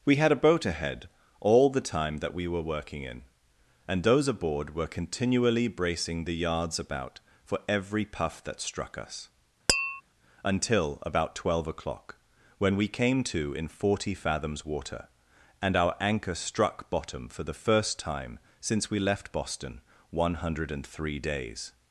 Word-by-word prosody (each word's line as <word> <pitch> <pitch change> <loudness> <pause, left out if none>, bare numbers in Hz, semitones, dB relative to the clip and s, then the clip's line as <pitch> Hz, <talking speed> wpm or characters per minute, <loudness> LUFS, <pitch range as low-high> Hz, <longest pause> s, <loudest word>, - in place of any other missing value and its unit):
We 140 - +7
had 155 +2 +6
a 140 -4 +4
boat 160 -2 +7
ahead 70 -9 -3 0.3
all 120 +7 +8
the 135 -1 +1
time 75 -3 -2
that - - -4
we 90 0 -4
were 85 -1 -2
working 75 -2 -6
in, - - -10 0.7
and 95 -1 0
those 135 - +6
aboard 80 - -2
were 80 0 -2
continually 120 - +2
bracing 85 -4 -2
the 85 - -2
yards 85 -1 0
about - - -7 0.3
for - - -2
every 105 +1 +1
puff 105 - -4
that - - -8
struck - - -5
us, - - -10 1.2
until 95 -7 +2
about - - 0
twelve 85 -1 0
o'clock, 80 - -8 0.4
when 100 -1 +3
we 105 +1 +2
came 125 +4 +2
to 75 - -2
in 80 - -4
forty 100 +4 0
fathoms 75 -3 -3
water, 75 -2 -7 0.5
and 95 -1 +2
our 90 -1 +4
anchor 100 -3 +1
struck 80 - -1
bottom - - -5
for - - -8
the - - -6
first 110 0 +3
time 65 -6 -6 0.2
since 110 -3 0
we 105 - +1
left 100 0 0
Boston - - -5 0.3
one 85 +2 +1
hundred 80 -2 -4
and 70 -2 -6
three 75 -2 -5
days. 70 -4 -5
85 Hz, 160 wpm, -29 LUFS, 80-105 Hz, 1.2 s, all